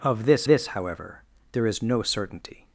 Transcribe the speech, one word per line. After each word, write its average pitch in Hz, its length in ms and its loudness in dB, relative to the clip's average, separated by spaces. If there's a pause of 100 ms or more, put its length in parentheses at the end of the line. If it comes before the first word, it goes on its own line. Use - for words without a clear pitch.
Of 113 220 0
this 139 220 6
this, 139 220 4
however, 90 560 -8 (300)
there 120 120 0
is 107 160 -2
no 117 220 0
certainty. - 720 -6